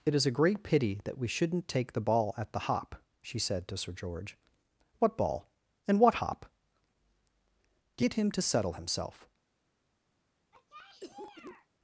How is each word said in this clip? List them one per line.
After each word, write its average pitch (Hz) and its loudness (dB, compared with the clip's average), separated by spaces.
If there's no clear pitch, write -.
"It 147 4
is 139 4
a 143 4
great 160 2
pity 110 2
that - -6
we 127 -2
shouldn't 170 -2
take 127 -2
the 117 -2
ball 107 2
at - -6
the - -4
hop," - -4
she - -10
said 92 -2
to 95 -8
Sir - -6
George. 90 -10
"What 220 2
ball; 76 -2
and 202 4
what 233 8
hop?" - -4
"Get 240 2
him 208 0
to 190 -2
settle 95 0
himself. - -6